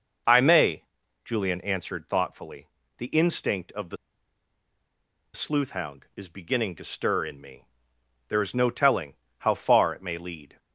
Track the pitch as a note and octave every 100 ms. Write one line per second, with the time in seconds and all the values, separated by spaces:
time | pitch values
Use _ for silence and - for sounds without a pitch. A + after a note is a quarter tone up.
0 | _ _ - B2 C#3 E3 A2 D2+ _ _
1 | _ _ - A2+ F#2+ F2+ G2+ F#2+ - F2
2 | D#2 G2 F2+ - D#2+ C#2+ - _ _ _
3 | B2 D#3 E3+ - B2+ G2 - G#2 F2 G2
4 | _ _ _ _ _ _ _ _ _ _
5 | _ _ _ - - D3 C3+ F#2+ D2+ C#2
6 | _ - F#2 F#2 E2+ B2+ G#2 D#2 E2+ -
7 | A2 F#2+ D#2 C#2 C#2 C2 _ _ _ _
8 | _ _ _ G#2+ G2+ B2+ B2 - C#3+ G#2+
9 | D2 _ _ _ A2 G#2 - A#2+ F2 D#2+
10 | F#2+ E2+ F2 G#2 C#2+ - _